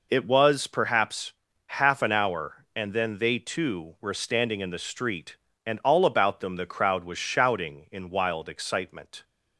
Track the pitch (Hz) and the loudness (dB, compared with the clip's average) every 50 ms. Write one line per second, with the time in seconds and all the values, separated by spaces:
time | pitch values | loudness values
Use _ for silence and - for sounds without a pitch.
0 | _ _ 123 131 123 104 131 135 143 147 147 131 - - - 131 110 104 123 113 | _ _ 0 0 2 4 6 8 8 8 6 4 -4 -4 -2 -2 0 2 4 2
1 | 107 - - - - - _ _ _ _ _ _ _ - - - 139 143 139 - | 2 2 -2 -10 -10 -12 _ _ _ _ _ _ _ -12 -2 2 4 4 4 4
2 | 127 107 107 107 101 98 87 82 76 71 - - _ _ _ 113 107 101 98 113 | 2 2 2 2 2 2 0 -4 -6 -8 -12 -18 _ _ _ -6 -6 -2 0 -2
3 | 113 113 107 95 113 117 123 117 _ - - 165 165 139 101 87 80 82 - _ | -2 -2 -2 0 0 0 0 -2 _ -8 -6 -4 -2 -2 -4 -4 -8 -12 -16 _
4 | - 101 95 - - - 123 117 120 120 110 98 98 90 87 82 - - - - | -6 -6 -4 -4 -4 -2 0 0 0 0 -2 -4 -4 -6 -6 -8 -10 -10 -8 -6
5 | 127 120 101 82 - - - _ _ _ _ _ _ 113 113 107 - 131 151 180 | -4 -4 -4 -6 -10 -14 -20 _ _ _ _ _ _ -8 -8 0 2 4 4 6
6 | 185 160 117 113 98 101 98 _ - 95 90 87 90 - - - 104 98 95 92 | 4 4 4 4 4 4 2 _ -8 -8 -6 -6 -8 -8 -2 0 2 2 2 0
7 | 87 87 85 - - - - 139 127 127 117 95 87 76 73 71 78 _ - 98 | -4 -8 -8 -8 -6 -4 0 2 2 2 2 -2 -4 -8 -10 -14 -20 _ -14 -12
8 | 92 87 90 95 92 90 85 80 82 87 76 - - - - 98 92 - - 78 | -12 -4 -2 0 0 0 -2 -4 -6 -10 -12 -12 -8 -4 -4 -4 -4 -6 -14 -20
9 | 76 _ - - _ _ _ _ _ _ _ | -18 _ -20 -20 _ _ _ _ _ _ _